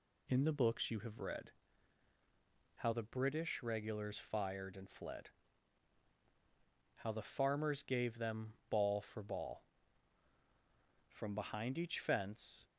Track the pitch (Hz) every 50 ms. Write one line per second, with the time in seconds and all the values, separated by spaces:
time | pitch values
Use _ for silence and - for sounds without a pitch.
0 | _ _ _ _ _ - 135 127 143 156 151 139 127 113 113 - - - 113 104
1 | - 117 104 - 95 90 85 - - - - _ _ _ _ _ _ _ _ _
2 | _ _ _ _ _ _ _ _ _ _ _ _ _ _ _ - - 117 110 117
3 | 107 - - 127 131 135 135 156 165 - - - 123 117 113 110 107 110 107 107
4 | 107 104 101 - - - - 107 101 95 98 98 95 95 90 95 98 - - -
5 | 92 78 65 52 50 - _ _ _ _ _ _ _ _ _ _ _ _ _ _
6 | _ _ _ _ _ _ _ _ _ _ _ _ - _ _ _ _ _ _ -
7 | - 117 107 107 - - - - 135 139 143 147 156 151 143 139 - - 131 123
8 | 123 120 113 117 117 113 110 110 110 110 110 - _ _ - 107 104 101 101 104
9 | - - - 110 101 104 101 90 80 64 58 - _ _ _ _ _ _ _ _
10 | _ _ _ _ _ _ _ _ _ _ _ _ _ _ _ _ _ _ _ _
11 | _ _ - - 120 104 101 107 101 - - 107 113 127 131 156 175 170 - -
12 | - - 139 110 98 98 104 - - - - - - _ _